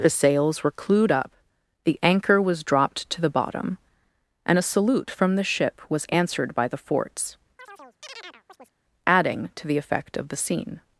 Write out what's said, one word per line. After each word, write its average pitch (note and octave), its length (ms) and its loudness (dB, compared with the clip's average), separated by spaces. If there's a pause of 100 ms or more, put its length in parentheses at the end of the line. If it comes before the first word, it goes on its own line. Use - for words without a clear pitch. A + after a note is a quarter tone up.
The E3 80 6
sails C#3+ 540 2
were D3 80 2
clewed G#3 400 2
up, C3+ 200 0 (520)
the - 180 0
anchor G3 400 4
was F3 220 -2
dropped - 480 0
to - 100 -8
the D#3+ 100 2
bottom, - 480 -2 (680)
and F3 120 4
a F3+ 40 2
salute G#3 480 0
from F#3+ 260 0
the G3 80 0
ship - 440 -2
was D#3 180 -2
answered E3+ 480 -2
by A#2+ 140 0
the C#3+ 100 -6
forts, - 580 -6 (1700)
adding E3 480 2
to - 120 -12
the D3 100 0
effect C#3+ 400 -4
of D3 120 -8
the - 80 -10
scene. - 440 -6 (180)